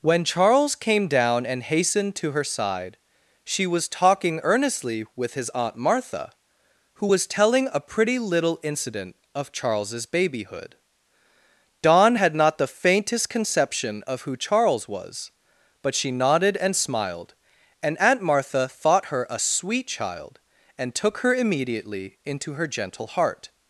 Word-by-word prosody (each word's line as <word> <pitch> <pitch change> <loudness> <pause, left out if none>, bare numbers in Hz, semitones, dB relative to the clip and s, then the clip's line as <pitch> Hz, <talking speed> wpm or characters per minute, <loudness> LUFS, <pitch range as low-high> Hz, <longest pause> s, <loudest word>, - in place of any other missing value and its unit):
When 170 +2 +3
Charles 245 - +4
came 210 -3 +1
down 120 -4 +2
and 130 -1 -4
hastened 180 - 0
to 160 -5 -4
her 145 0 -1
side, 95 -9 -4 0.5
she 190 - -1
was 175 -2 0
talking 180 -3 +2
earnestly 140 - 0
with 120 -1 -5
his 130 -4 -5
Aunt 120 -2 -4
Martha, 250 - -2 0.6
who 205 - -4
was 195 -2 +3
telling 230 +7 +3
a 145 - -1
pretty 225 - 0
little 170 -6 0
incident 125 - -6 0.2
of 140 -1 -7
Charles's 110 +2 -3
babyhood. 145 - -4 1.1
Dawn 185 +9 +7
had 175 -9 +3
not 155 0 +4
the - - 0
faintest 210 +5 +1
conception 140 - -1
of 130 -2 -6
who 135 -2 -7
Charles 210 - +1
was, - - -10 0.5
but 135 -1 -2
she 135 - 0
nodded 155 +11 +3
and 190 0 0
smiled, 105 - -2 0.5
and 160 +3 -2
Aunt 250 +4 +5
Martha 140 -4 0
thought 160 +7 +2
her 125 -4 -3
a - - -6
sweet 240 +7 0
child, - - -8 0.4
and 125 -2 -6
took 210 0 -1
her 250 0 +3
immediately 120 - -3
into 145 +1 -7
her 170 0 -3
gentle 135 - -7
heart. - - -2
160 Hz, 145 wpm, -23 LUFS, 125-200 Hz, 1.1 s, Dawn